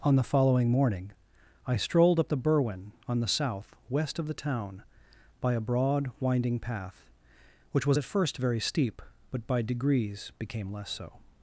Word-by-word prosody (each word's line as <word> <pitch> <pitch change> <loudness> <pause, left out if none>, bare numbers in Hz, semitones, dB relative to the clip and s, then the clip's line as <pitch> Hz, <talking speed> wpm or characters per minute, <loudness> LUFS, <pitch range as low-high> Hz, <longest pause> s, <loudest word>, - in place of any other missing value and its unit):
On 145 -1 +6
the 130 - +5
following 130 -2 +4
morning 110 -7 +1 0.6
I 125 - +1
strolled 170 - +5
up 165 - +2
the 150 - +1
Berwyn 120 -9 0
on 120 0 0
the 120 - -1
south 115 -4 -1
west 145 +5 -1
of 160 - -2
the 155 - -4
town, 115 -11 -5 0.6
by 125 -1 +1
a 115 - -1
broad 130 +4 +1
winding 125 -2 +1
path, 105 -5 -8 0.7
which 140 -1 +1
was 140 0 +5
at 150 - +2
first 185 +3 0
very 125 -2 0
steep, 120 - 0 0.3
but 120 -3 -6
by 125 -3 +1
degrees 120 -4 -1
became 110 -3 -7
less 105 -1 -9
so. - - -8
125 Hz, 175 wpm, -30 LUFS, 110-140 Hz, 0.7 s, On